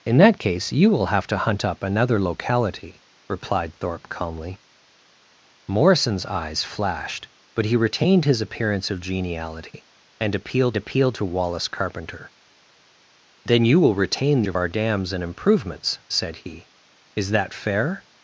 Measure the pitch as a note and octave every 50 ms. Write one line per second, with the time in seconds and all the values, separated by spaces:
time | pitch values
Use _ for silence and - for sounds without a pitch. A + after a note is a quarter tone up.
0 | _ A2+ A2+ C3+ F#3+ A#3 G#3+ - - G#2 F2 F2+ - - - C3 F#3+ A3+ G#3 B2
1 | G2 F2+ G#2+ G2 - - G#2+ F#2+ - A#2 G#2 - - G2 F2 - - F#2+ G2 A2
2 | A#2+ A#2+ A#2+ G2+ G2 F2 E2 - - - B2 B2 A#2 F#2+ E2 - - E2 - _
3 | _ _ _ _ _ - G2+ F2+ - - - F#2 E2 E2 D#2+ _ - F2 E2+ E2+
4 | - - - - F2+ E2+ E2 D#2+ D#2+ F2 G2 - _ _ _ _ _ _ _ _
5 | _ _ _ _ _ _ _ _ _ _ _ _ _ - G2 G#2 C#3 F#3 F#3 -
6 | - C3 G#2 F#2 - - G2+ F2 D#2+ D#2 D#2+ - - - - - G#2 F#2+ E2+ D2+
7 | D2+ - - - - - _ _ _ _ _ A#2+ G#2+ G#2+ A#2 A#2 A2+ A2 - -
8 | - F3 G3 F#3 D3 D3 C3 A2 A2 - - - A#2 G#2+ G#2 G2 - - G2 F#2
9 | F2 F#2 F#2 F#2 F#2 F2+ E2+ E2 E2 D#2+ D#2+ D#2+ D#2+ - - - _ _ _ _
10 | _ _ _ _ A2+ G#2+ G2+ F#2+ - - - B2+ B2 B2 A2+ G#2+ - - - C3+
11 | C3+ B2+ A2+ - G#2 F2+ E2+ F#2 F2+ F2 F2 E2+ - - - - G2 F2+ - -
12 | E2 - - C#2+ C#2+ - _ _ _ _ _ _ _ _ _ _ _ _ _ _
13 | _ _ _ _ _ _ _ _ _ - A#2+ A#2 A#2 A2+ C3+ F#3 E3+ B2 G2 G2
14 | F#2+ - - - C3 C#3+ D3 C3 G#2+ G2 E2+ F2+ F2+ E2+ E2+ G#2+ A2 A2+ G#2+ G2
15 | F#2+ F2+ F#2+ F2+ F2 F2 E2+ - - G3 A3 F3+ G2 F#2 D#2 - - - - -
16 | _ _ - - - E2 D#2+ - - F2 D#2+ E2 - _ _ _ _ _ _ _
17 | _ _ _ A2 G2 G2 G#2+ G#2 F#2+ F#2 - - - A2 G2 G2+ A#2 D#3 F#3+ G3
18 | - _ _ _